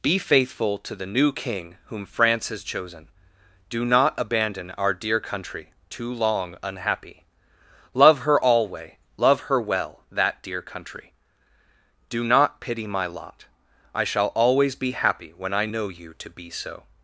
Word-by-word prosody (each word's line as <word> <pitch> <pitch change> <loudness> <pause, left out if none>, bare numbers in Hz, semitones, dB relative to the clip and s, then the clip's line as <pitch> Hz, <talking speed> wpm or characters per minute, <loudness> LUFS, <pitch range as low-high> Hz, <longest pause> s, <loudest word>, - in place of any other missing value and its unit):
"Be 180 - +3
faithful 120 - +2
to - - -9
the 95 -1 -8
new 135 +10 +3
King 95 - -7
whom 100 -3 -9
France 115 -1 +3
has - - -8
chosen; 85 -3 -8 0.6
do 115 +1 -3
not 125 +2 +4
abandon 105 -5 -2
our 100 0 0
dear 110 +4 0
country, 100 -4 -9 0.2
too 120 +1 -7
long 110 -7 -2
unhappy! 95 -2 -5 0.7
Love 140 +2 +9
her 145 +3 +3
alway, 115 -5 +1 0.2
love - - +5
her - - +1
well, - - -4
that - - 0
dear - - -7
country! - - -13 1.0
"Do 115 0 -3
not 130 +5 +4
pity 115 -3 -5
my 95 -2 -2
lot; 85 -1 -12 0.5
I - - +1
shall 100 0 +1
always 130 +3 +3
be 130 -1 -3
happy 80 -9 -1
when 95 +2 -6
I 105 +2 +1
know 110 -2 -4
you 85 -2 -15
to - - -13
be 85 -1 -15
so. - - -9
110 Hz, 160 wpm, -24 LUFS, 95-125 Hz, 1.0 s, Love